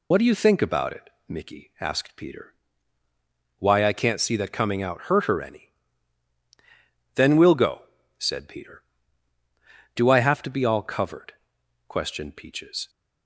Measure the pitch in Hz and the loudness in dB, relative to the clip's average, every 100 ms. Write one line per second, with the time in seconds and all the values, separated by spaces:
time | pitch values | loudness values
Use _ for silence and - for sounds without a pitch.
0 | _ 185 233 214 214 196 87 78 65 - | _ 2 2 4 2 2 0 -2 -4 -10
1 | _ _ _ 82 - 71 - _ 78 78 | _ _ _ -12 -12 -20 -20 _ -8 -8
2 | - - 69 67 - _ _ _ _ _ | -12 -16 -16 -16 -20 _ _ _ _ _
3 | _ _ _ _ _ _ 98 104 104 104 | _ _ _ _ _ _ 2 2 2 0
4 | 120 101 - 113 98 - 107 98 95 87 | -2 -2 -4 -4 -4 -2 -2 -2 -6 -10
5 | - 196 147 87 67 - _ _ _ _ | -2 0 0 -4 -4 -18 _ _ _ _
6 | _ _ _ _ _ _ _ _ _ _ | _ _ _ _ _ _ _ _ _ _
7 | _ - 135 151 175 143 98 - _ _ | _ 2 4 6 6 6 2 0 _ _
8 | _ _ - 67 73 - - - _ _ | _ _ -8 -8 -12 -18 -18 -20 _ _
9 | _ _ _ _ _ _ _ - _ - | _ _ _ _ _ _ _ -20 _ 0
10 | 123 131 131 147 143 135 123 110 - - | 4 4 4 -2 -4 -4 0 -2 -4 -4
11 | 92 73 - _ _ _ _ _ _ 90 | -4 -6 -18 _ _ _ _ _ _ -6
12 | 78 - 76 - - - - - - _ | -6 -10 -12 -14 -16 -16 -14 -14 -14 _
13 | _ _ | _ _